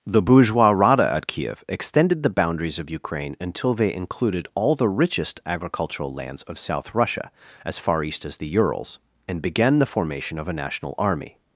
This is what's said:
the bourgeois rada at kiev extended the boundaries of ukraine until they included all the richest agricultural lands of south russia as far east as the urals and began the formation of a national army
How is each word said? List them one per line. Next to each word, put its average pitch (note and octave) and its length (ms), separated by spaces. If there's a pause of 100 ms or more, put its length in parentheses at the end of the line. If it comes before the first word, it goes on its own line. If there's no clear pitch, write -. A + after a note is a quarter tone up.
the G#2 140
bourgeois A2+ 500
rada G2+ 420
at D#2 140
kiev - 420
extended D#3 540
the C#3 80
boundaries E2+ 480
of D2 100
ukraine D2 480
until F2+ 360
they G#2+ 200
included F2+ 640
all C3 220
the B2 100
richest G2+ 580
agricultural E2 680
lands C2+ 300
of D#2+ 140
south - 380
russia - 360 (340)
as - 140
far E2 260
east D#2 200
as D2 120
the D#2+ 100
urals D#2 520 (280)
and F2 140
began A2+ 380
the C#3 60
formation D#2+ 540
of D#2 100
a F2 60
national C#2+ 460
army F2+ 380 (180)